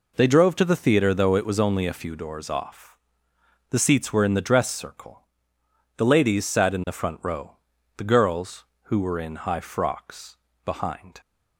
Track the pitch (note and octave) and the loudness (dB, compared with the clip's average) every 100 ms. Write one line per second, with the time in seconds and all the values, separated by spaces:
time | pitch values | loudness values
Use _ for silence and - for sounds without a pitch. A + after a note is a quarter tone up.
0 | _ - B2+ C#3+ F3+ E3 F3+ F3 - G#2 | _ 0 4 6 4 2 0 2 2 4
1 | G2 F#2+ G2 F#2+ G#2+ G#2 G#2 G2 F2+ - | 4 2 2 2 0 0 0 0 -2 -6
2 | E2 D#2+ D#2 D#2 D#2 D2 - - - _ | -10 -10 -10 -12 -8 -8 -8 -20 -20 _
3 | _ _ _ _ _ _ _ B2+ - C3+ | _ _ _ _ _ _ _ -2 2 0
4 | - G#2+ G2+ G2 F#2 B2+ - - C#2+ - | 2 0 2 0 2 2 2 -10 -14 -18
5 | - - _ _ _ _ _ _ _ - | -20 -20 _ _ _ _ _ _ _ -2
6 | A2+ D3+ A#2+ G2+ - - F#2+ F#2 F2+ - | 2 4 4 0 -2 0 0 0 -6 -6
7 | F#2 - F2+ D#2 C2 _ _ _ _ - | -8 -6 -8 -8 -10 _ _ _ _ -12
8 | G#2 A#2+ G2+ E2+ F#2 - _ _ _ A2 | 2 4 4 -2 -8 -14 _ _ _ -2
9 | F#2 E2+ D#2+ D#2 - E2 - - E2 - | -2 -4 -6 -8 -6 -6 -6 -2 -2 -4
10 | - - - _ _ _ - - F2+ D2+ | -14 -20 -20 _ _ _ -10 -6 -8 -8
11 | F2+ - _ _ _ | -16 -20 _ _ _